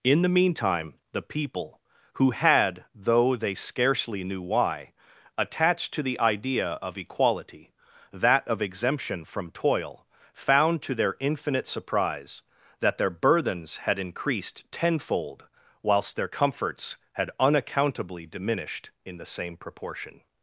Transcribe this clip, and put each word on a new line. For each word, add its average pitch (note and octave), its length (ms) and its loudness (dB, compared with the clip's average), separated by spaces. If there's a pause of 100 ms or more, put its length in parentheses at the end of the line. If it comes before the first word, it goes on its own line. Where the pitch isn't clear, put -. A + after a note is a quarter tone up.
In D3 200 4
the F3+ 60 2
meantime, A2+ 640 2 (160)
the G2+ 100 -4
people, B2+ 580 -6 (340)
who C3+ 180 4
had, A#2+ 540 4 (100)
though A#2 400 4
they G#2+ 180 -2
scarcely B2 720 -2
knew F#2+ 180 -4
why, F2+ 520 0 (440)
attached D#3+ 560 0
to - 80 -4
the C3 180 -2
idea A2 600 0
of F#2 160 -6
equality F2+ 760 -2 (420)
that A#2 320 4
of A2 160 0
exemption G2+ 640 -2
from F2 280 -8
toil, F2 540 -2 (280)
found D3+ 480 2
to - 120 -6
their G#2+ 280 0
infinite C#3 440 -2
surprise, E2 760 -2 (400)
that G#2+ 160 2
their G2 140 2
burthens G#2+ 680 0
had G2+ 200 -2
increased F#2+ 720 -6
tenfold, G2+ 800 -2 (340)
whilst G2+ 360 2
their G2 100 -2
comforts - 720 -2 (160)
had F2+ 160 -4 (100)
unaccountably C3 840 0
diminished F#2 640 -6 (160)
in F2+ 120 -12
the E2+ 100 -12
same F2 300 -8
proportion. - 640 -12 (220)